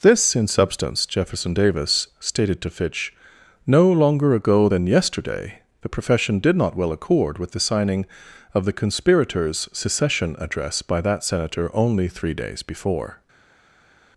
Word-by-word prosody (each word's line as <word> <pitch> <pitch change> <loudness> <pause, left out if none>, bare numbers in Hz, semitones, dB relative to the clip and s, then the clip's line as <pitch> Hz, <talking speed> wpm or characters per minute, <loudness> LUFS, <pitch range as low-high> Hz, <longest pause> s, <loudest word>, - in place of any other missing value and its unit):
This, 235 - +7
in 115 -4 +1
substance, 95 -2 +1
Jefferson 90 - -4
Davis 85 -6 +2
stated - - -1
to - - -5
Fitch - - -5 0.5
no 165 +8 +7
longer 145 -4 +4
ago 105 -1 +4
than 90 -3 +1
yesterday." 95 - -1 0.2
The - - -7
profession 115 -4 0
did 160 - +3
not 175 - 0
well 90 -3 -1
accord 75 0 -1
with 90 0 -6
the - - -8
signing 100 -3 0 0.5
of 105 - +1
the 100 - -1
conspirators' 100 - +1
secession 90 - -1
address - - -4
by 85 - -2
that 100 +4 -2
Senator 85 -1 -3
only 110 -4 +1
three 80 -2 -5
days - - -8
before. - - -6
100 Hz, 145 wpm, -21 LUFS, 90-125 Hz, 0.5 s, This